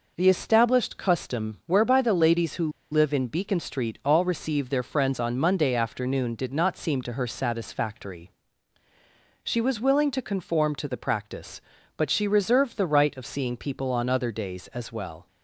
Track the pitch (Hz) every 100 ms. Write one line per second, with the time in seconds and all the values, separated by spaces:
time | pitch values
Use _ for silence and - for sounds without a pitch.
0 | _ - 185 185 - 220 233 247 - -
1 | - 170 - 120 110 107 - 185 220 262
2 | 240 180 165 170 165 - 160 - _ 151
3 | 151 139 123 165 202 180 - - 117 -
4 | 143 160 180 170 - 147 127 127 123 151
5 | 135 135 120 123 160 190 139 120 117 -
6 | 127 135 123 113 127 139 175 - - 135
7 | 127 117 120 - 123 113 110 - 110 -
8 | 101 87 87 _ _ _ _ _ _ _
9 | _ _ _ _ - 233 233 220 262 277
10 | 294 254 - 196 - 165 151 147 139 123
11 | - 110 - 90 - - _ _ _ -
12 | 156 - 208 208 185 247 269 - 175 147
13 | 147 - - - 127 120 147 131 135 123
14 | 123 127 123 110 98 90 - 123 117 113
15 | 92 80 - _